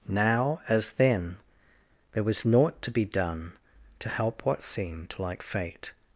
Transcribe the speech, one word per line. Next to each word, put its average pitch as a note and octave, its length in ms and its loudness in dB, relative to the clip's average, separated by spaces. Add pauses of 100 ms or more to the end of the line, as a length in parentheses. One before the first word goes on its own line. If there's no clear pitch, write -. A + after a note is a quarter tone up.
Now, A#2 600 2
as A2 260 2
then, F#2+ 440 2 (760)
there A2 100 -2
was G#2+ 200 0
naught B2 380 4
to - 100 -6
be A2+ 140 2
done E2+ 480 -4 (460)
to - 100 -8
help - 360 -4
what C3+ 180 -2
seemed E2+ 560 -8
like F2+ 240 -6
Fate. - 520 -8 (220)